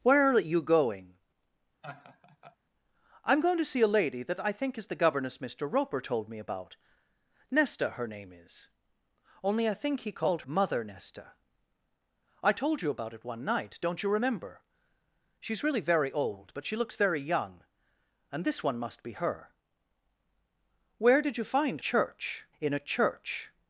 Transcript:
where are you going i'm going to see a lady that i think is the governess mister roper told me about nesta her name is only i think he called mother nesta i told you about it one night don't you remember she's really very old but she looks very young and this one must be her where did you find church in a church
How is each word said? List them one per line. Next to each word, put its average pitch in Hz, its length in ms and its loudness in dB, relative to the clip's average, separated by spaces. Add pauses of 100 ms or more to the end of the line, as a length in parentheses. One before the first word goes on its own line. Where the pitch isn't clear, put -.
where 269 300 6
are 226 60 6
you 170 220 2
going 117 560 2 (2000)
i'm 294 160 4
going 349 160 4
to 320 80 2
see 247 160 0
a 214 160 4
lady 131 260 0
that 180 160 -4
i 202 120 -2
think 262 260 -4
is 139 100 -8
the 165 140 -4
governess 139 400 2
mister 139 260 -6
roper 196 320 -2
told 113 300 -4
me 113 80 -10
about 98 380 -8 (720)
nesta 202 420 0
her 120 160 -6
name 101 240 -12
is - 380 -12 (720)
only 220 240 2
i 208 60 2
think 285 280 -2
he 208 100 -6
called 165 320 0
mother 147 400 0
nesta 98 500 -12 (1080)
i 196 100 4
told 277 300 0
you 156 80 0
about 113 240 -6
it 107 100 -18
one 117 200 -8
night 180 360 -4
don't 170 220 -2
you 202 80 0
remember 208 520 -2 (760)
she's - 240 -4
really 285 200 0
very 147 300 2
old 110 420 -2
but 143 100 -8
she - 100 -2
looks 226 220 -4
very 180 240 2
young 135 440 -4 (680)
and 160 120 -4
this - 200 0
one 131 140 0
must 120 260 -6
be 117 80 -10
her 110 420 -4 (1400)
where 247 240 6
did 277 160 -2
you 226 60 -2
find 262 380 0
church - 680 -2 (140)
in 143 140 0
a 143 120 -2
church - 680 -2 (180)